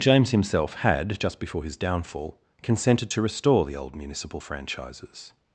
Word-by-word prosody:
James 135 -2 +7
himself 100 -3 +2
had, - - +1
just - - -2
before - - -5
his 80 -1 -8
downfall, 85 -4 -4 0.2
consented 120 -1 +3
to 105 - -1
restore 110 - +4
the 70 0 -9
old 70 -1 -10
municipal 70 -1 -8
franchises. 70 -3 -10
95 Hz, 150 wpm, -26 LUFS, 75-115 Hz, 0.2 s, James